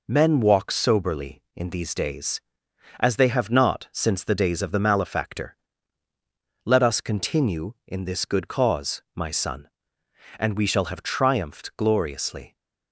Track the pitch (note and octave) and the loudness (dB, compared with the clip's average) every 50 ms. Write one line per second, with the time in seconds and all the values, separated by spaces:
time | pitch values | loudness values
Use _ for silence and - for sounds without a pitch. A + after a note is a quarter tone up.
0 | _ - A#2 C#3+ D#3 E3 D#3 C3+ A2+ G#2 G2+ G2 - - - - - B2+ A2 G#2 | _ 0 2 4 4 6 4 4 6 6 4 4 2 -4 -6 -2 2 2 2 2
1 | F2+ F#2 D#2+ C#2+ C#2+ C#2 C#2 _ _ _ _ - F2+ F2+ E2+ F2+ E2+ D#2 - - | 2 -2 -4 -4 -6 -10 -12 _ _ _ _ -10 -8 -6 -6 -6 -6 -6 -4 -4
2 | D#2+ D2 C#2 C#2+ D2 - - - _ _ _ _ _ _ _ _ _ - - - | -4 -4 -6 -8 -8 -8 -8 -8 _ _ _ _ _ _ _ _ _ -20 -4 0
3 | - B2 A2+ - C3+ B2 A2+ B2+ G#2+ G2+ A#2 C3 C3 G#2 - - - _ _ - | 0 0 4 4 2 4 4 0 0 4 4 4 4 4 2 -2 -8 _ _ -2
4 | - A2+ G2 F2+ - - G#2 F2+ G2 F2 F2 D#2+ G2 D#2+ F2+ G2+ G2+ G#2+ G#2 G2 | 0 0 0 0 0 -2 0 2 2 0 2 -2 -4 -2 -2 0 2 2 2 2
5 | F#2 - - E2+ C#2 _ - - C2 - _ _ _ _ _ _ _ _ _ _ | 0 -2 -2 -4 -4 _ -8 -10 -10 -10 _ _ _ _ _ _ _ _ _ _
6 | _ _ _ _ _ _ _ _ _ _ _ _ _ A2 G#2+ B2 B2+ A#2 A2 - | _ _ _ _ _ _ _ _ _ _ _ _ _ 2 4 4 4 2 0 -2
7 | _ - G#2+ G2 - - - D#3+ C#3+ G#2+ F2 D#2+ D#2+ G2+ - _ _ - F#2+ F#2+ | _ -4 -4 -4 -4 -2 0 0 0 0 -2 -2 -6 -8 -10 _ _ -10 -8 -6
8 | F#2+ E2+ F2+ - - _ - F#2+ F2 _ - - C3 A#2 F2 D2 C#2+ - - - | -6 -6 -6 -6 -4 _ 0 -2 -2 _ -2 0 2 2 2 0 -4 -8 -10 -10
9 | _ _ _ F2+ E2+ D#2+ D#2 - - D#2 C2 C#2+ D2 _ _ _ _ _ _ _ | _ _ _ -6 -6 -4 -4 -6 -4 -6 -6 -8 -14 _ _ _ _ _ _ _
10 | _ _ _ _ - - - - - A2 G2+ G#2 G#2 F#2+ - G#2 F2+ - E2+ E2+ | _ _ _ _ -20 -20 -8 -4 -4 -2 0 0 -2 0 2 0 -2 -2 -6 -10
11 | _ - - - C3+ C3 C#3 A2 E2+ D2+ - - - - _ - A2 A2 A2 G#2 | _ -8 -2 0 2 2 2 0 -2 -6 -10 -16 -18 -18 _ -2 0 2 2 2
12 | E2+ D2+ C#2 C#2 - - - C#2+ - - _ _ _ _ _ _ _ _ | 0 -4 -6 -8 -8 -8 -8 -10 -16 -16 _ _ _ _ _ _ _ _